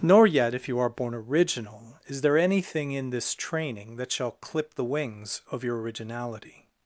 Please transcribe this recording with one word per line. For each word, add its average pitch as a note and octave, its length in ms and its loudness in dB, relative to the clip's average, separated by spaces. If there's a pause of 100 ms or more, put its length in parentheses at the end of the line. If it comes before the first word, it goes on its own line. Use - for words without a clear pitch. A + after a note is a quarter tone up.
Nor G3 220 10
yet, B2+ 300 4
if - 120 -6
you B2 120 0
are B2 100 2
born A#2+ 240 -4
original, A#2 840 -2 (100)
is C#3 140 -8
there D3 140 4
anything E3+ 560 0
in C3+ 200 -4
this B2 240 -4
training A#2 640 -8
that B2+ 140 -6
shall B2 200 -2
clip - 420 -6
the B2+ 100 -4
wings A#2+ 580 -4 (100)
of B2 120 -6
your A#2+ 160 -2
originality. A2+ 880 -8 (200)